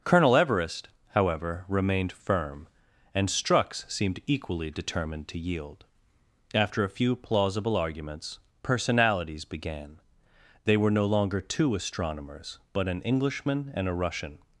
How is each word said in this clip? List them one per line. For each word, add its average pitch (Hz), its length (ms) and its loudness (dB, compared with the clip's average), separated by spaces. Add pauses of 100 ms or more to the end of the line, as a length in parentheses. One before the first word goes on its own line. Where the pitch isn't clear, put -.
Colonel 156 320 6
Everest, 117 540 2 (200)
however, 85 580 0
remained 95 440 2
firm, 78 560 -2 (460)
and 98 160 2
Strux - 600 0
seemed 95 360 -2
equally 85 460 -2
determined 78 560 -6
to - 100 -10
yield. 82 480 -8 (720)
After 107 280 2
a 95 60 0
few 123 260 0
plausible 104 600 0
arguments, 78 640 -6 (240)
personalities 107 800 0
began: 78 540 -10 (680)
they 107 100 6
were 107 160 4
no 104 140 4
longer 101 340 2
two 131 360 0
astronomers, 76 840 -6 (140)
but 95 140 0
an 90 160 -2
Englishman 139 720 -2
and 95 120 0
a 90 60 0
Russian. 85 460 -4 (200)